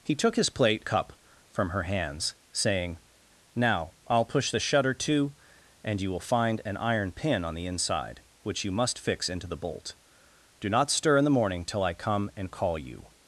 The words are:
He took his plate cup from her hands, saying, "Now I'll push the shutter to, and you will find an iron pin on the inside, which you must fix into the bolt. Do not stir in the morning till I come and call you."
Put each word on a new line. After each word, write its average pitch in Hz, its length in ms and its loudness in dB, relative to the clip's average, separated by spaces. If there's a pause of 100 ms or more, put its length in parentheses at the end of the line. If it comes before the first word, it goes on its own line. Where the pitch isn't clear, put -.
He 156 120 0
took 226 200 2
his 226 140 2
plate 110 360 4
cup - 280 0 (380)
from 98 180 0
her 92 140 -2
hands, 82 520 -4 (160)
saying, 87 480 0 (560)
"Now 104 360 0 (160)
I'll 117 180 4
push - 260 0
the 113 80 0
shutter 131 340 2
to, 143 400 0 (500)
and 104 180 -2
you 95 80 -2
will 87 100 -2
find 113 460 0
an 98 120 -4
iron 107 340 0
pin 123 320 -2
on 82 100 -4
the 87 140 -6
inside, 85 540 -4 (200)
which - 220 -6
you 98 80 -2
must 120 260 0
fix - 320 -4
into 90 180 -6
the 82 100 -6
bolt. - 380 -10 (640)
Do 101 100 -4
not 127 200 4
stir 147 280 4
in 143 80 6
the 151 40 4
morning 98 360 2
till 101 180 -2
I 87 100 2
come 101 420 -2
and 92 140 -8
call 87 280 -2
you." 60 300 -12 (200)